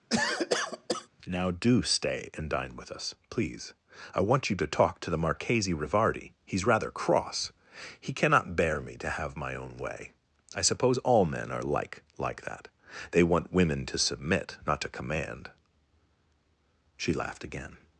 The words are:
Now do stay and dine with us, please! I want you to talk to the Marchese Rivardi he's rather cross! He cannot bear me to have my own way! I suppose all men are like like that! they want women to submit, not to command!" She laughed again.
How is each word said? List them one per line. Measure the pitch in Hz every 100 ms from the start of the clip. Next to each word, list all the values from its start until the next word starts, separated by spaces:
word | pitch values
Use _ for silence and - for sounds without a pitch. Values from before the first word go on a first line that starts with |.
| _ - 960 - - - - - - - - _ -
Now | 90 92
do | 87 117 123
stay | 85 - 71 65 -
and | - 80
dine | 71 65 -
with | -
us, | - - - _
please! | - 104 55 - - _ - -
I | -
want | 98 135 -
you | 92
to | 76
talk | - 87 -
to | -
the | 80
Marchese | 80 73 - 120 95
Rivardi | 80 73 104 107 - - _ -
he's | 92
rather | 98 113 62
cross! | - - - - - - _ _ - - -
He | -
cannot | 139 156 143 - 85
bear | 82 76
me | 60 60
to | -
have | - 76 71
my | 67
own | 65 64 64
way! | - - - _ _ _ _
I | 101
suppose | 95 104 127 127
all | - 117 85
men | 64 58
are | 62
like | 67 65 50 - _ -
like | 64 -
that! | - - - _ - - -
they | 85
want | 85 85 -
women | 90 85 69 65
to | -
submit, | - - 73 92 - - -
not | 71
to | -
command!" | - 62 78 64 58 - _ _ _ _ _ _ _ _ _ _ _ _ _ _ -
She | -
laughed | 71 - -
again. | 76 73 69 - _